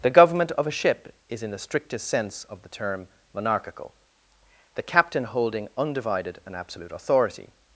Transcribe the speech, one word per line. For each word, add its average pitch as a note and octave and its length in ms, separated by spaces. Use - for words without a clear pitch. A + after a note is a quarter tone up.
The B2+ 80
government E3+ 440
of D3 120
a A2 60
ship - 420
is, A#2 140
in G#2+ 80
the G2 80
strictest - 480
sense G#2+ 380
of G2 180
the - 60
term, F#2+ 380
monarchical, G#2 600
the - 80
captain D#3+ 440
holding A2+ 420
undivided A2 680
and F#2+ 120
absolute F2 360
authority. G#2+ 600